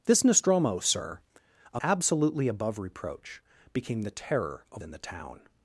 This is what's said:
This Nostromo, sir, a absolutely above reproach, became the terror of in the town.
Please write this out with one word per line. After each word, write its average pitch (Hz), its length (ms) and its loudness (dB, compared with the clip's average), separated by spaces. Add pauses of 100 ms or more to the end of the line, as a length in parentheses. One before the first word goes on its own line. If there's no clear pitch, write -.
This - 180 6
Nostromo, 180 560 4
sir, 82 400 -2 (540)
a 123 100 -6
absolutely 151 640 2
above 107 320 -2
reproach, - 640 -10 (300)
became 117 300 -4
the - 80 -4
terror 85 600 -4
of 98 140 -14
in 82 100 -14
the 76 80 -14
town. 76 440 -14 (220)